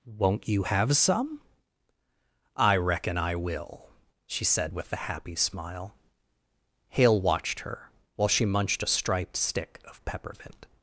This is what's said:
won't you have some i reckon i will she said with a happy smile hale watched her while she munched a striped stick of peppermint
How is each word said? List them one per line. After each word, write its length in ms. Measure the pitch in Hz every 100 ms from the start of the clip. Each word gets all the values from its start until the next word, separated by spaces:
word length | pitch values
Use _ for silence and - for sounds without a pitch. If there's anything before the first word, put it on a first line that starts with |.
won't 420 | 120 107 95 104 -
you 160 | 101
have 340 | 90 98 117 147
some 440 | - 190 285 302 _ _ _ _ _ _ _ _ _ _ _
i 200 | - 110
reckon 420 | 98 90 85 - 87
i 180 | 85
will 540 | 87 87 78 - - - - _ _
she 180 | _ -
said 300 | - - 80
with 220 | 87 -
a 40 | -
happy 380 | - 80 87
smile 600 | 85 - 95 85 90 95 - _ _ _ _ _ _ _ _ _
hale 320 | - 123 107
watched 400 | 90 82 - -
her 300 | - - - _ _ -
while 120 | 104
she 160 | -
munched 380 | 110 98 101 -
a 40 | 104
striped 500 | - - 92 90 -
stick 440 | - - - -
of 200 | - -
peppermint 640 | - 87 - - - - - _